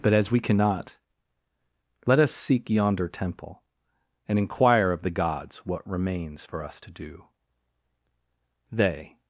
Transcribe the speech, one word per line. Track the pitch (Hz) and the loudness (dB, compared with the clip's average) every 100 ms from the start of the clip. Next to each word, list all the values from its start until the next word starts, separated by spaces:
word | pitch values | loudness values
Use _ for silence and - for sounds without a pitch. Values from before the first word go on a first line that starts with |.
But | 107 | 4
as | 107 104 | 2 4
we | 123 | 0
cannot, | - 101 104 92 - - _ _ _ _ _ _ _ _ _ _ - | 2 2 2 0 -8 -20 _ _ _ _ _ _ _ _ _ _ 2
let | 135 | 4
us | 147 | 4
seek | - - 123 - | 0 0 0 2
yonder | 107 104 95 87 | 2 2 0 -4
temple, | - 92 90 82 82 _ _ _ _ _ _ - | -4 -6 -6 -14 -16 _ _ _ _ _ _ -2
and | 104 | -2
inquire | 101 - 127 117 95 | -2 4 4 6 4
of | 85 | 0
the | 92 | -2
gods | 87 85 73 71 - | -2 -2 -4 -10 -14
what | - 90 - | -8 -8 -4
remains | 92 92 90 82 73 | -4 -2 -4 -8 -12
for | - 85 | -12 -10
us | 73 - | -10 -14
to | - | -18
do." | 82 78 80 - _ _ _ _ _ _ _ _ _ _ _ _ _ _ | -14 -14 -16 -20 _ _ _ _ _ _ _ _ _ _ _ _ _ _
They | 110 98 73 - _ | 0 0 0 -14 _